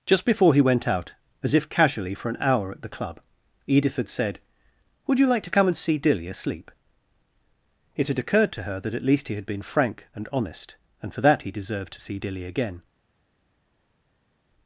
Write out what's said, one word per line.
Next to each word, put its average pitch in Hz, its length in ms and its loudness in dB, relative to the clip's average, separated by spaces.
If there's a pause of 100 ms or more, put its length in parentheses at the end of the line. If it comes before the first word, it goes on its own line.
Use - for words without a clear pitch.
Just 185 200 2
before 190 280 6
he 143 80 6
went 127 260 4
out, 92 260 -2 (300)
as 117 100 0
if 147 160 2
casually 113 440 2
for 117 160 -6
an 117 100 -4
hour 120 320 0
at - 100 -14
the - 80 -12
club, 85 300 -8 (480)
Edith 139 300 2
had 117 120 -4
said: 104 300 -4 (680)
'Would 262 120 2
you 269 80 6
like 240 160 0
to - 80 -12
come 196 160 4
and 175 100 2
see 156 200 0
Dilly 110 300 2
asleep?' 95 440 -8 (1200)
It 143 120 0
had 123 120 -2
occurred 208 340 2
to 101 100 -10
her 98 160 -6
that 104 160 -6
at - 80 -6
least 139 240 2
he 107 80 -4
had 101 100 -8
been 101 160 -6
frank - 540 -2
and 107 180 -8
honest, 117 420 -6 (280)
and - 100 -10
for - 80 -6
that 139 220 4
he 98 80 -6
deserved 98 420 -8
to - 80 -14
see 101 160 -8
Dilly 95 300 -6
again. 90 360 -4 (1800)